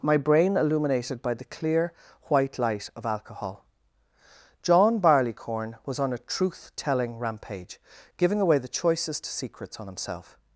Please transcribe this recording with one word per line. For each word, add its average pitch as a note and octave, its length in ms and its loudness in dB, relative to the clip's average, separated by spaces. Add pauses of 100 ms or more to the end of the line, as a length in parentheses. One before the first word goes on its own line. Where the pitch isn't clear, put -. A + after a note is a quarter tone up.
My D3+ 140 4
brain D#3 400 4
illuminated C#3+ 640 0
by A#2+ 140 -2
the A#2 100 -14
clear, D#3+ 480 -2 (300)
white C3+ 340 2
light A2+ 380 -2
of A2+ 100 -14
alcohol. G#2+ 600 -8 (960)
John G3+ 360 4
Barleycorn A#2 840 2
was C3+ 140 -6
on C3+ 140 -2
a A#2+ 60 -6
truth - 560 -6
telling B2 420 -2
rampage, A2 640 -8 (380)
giving F#3 220 2
away E3+ 200 4
the B2 80 -4
choicest - 580 -2
secrets - 540 -10
on G#2 80 -10
himself. F#2 500 -10 (180)